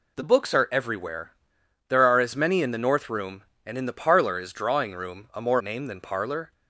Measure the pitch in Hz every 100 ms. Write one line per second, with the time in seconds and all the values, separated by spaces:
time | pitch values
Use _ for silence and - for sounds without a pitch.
0 | _ - 151 254 - 147 120 131 117 107
1 | 85 80 85 _ _ _ _ _ _ 131
2 | 127 123 120 131 160 190 135 117 123 143
3 | - 110 95 95 _ _ - 123 127 -
4 | 160 180 117 90 90 - 107 143 117 90
5 | 92 92 104 104 117 123 101 113 139 95
6 | - 95 110 151 160 _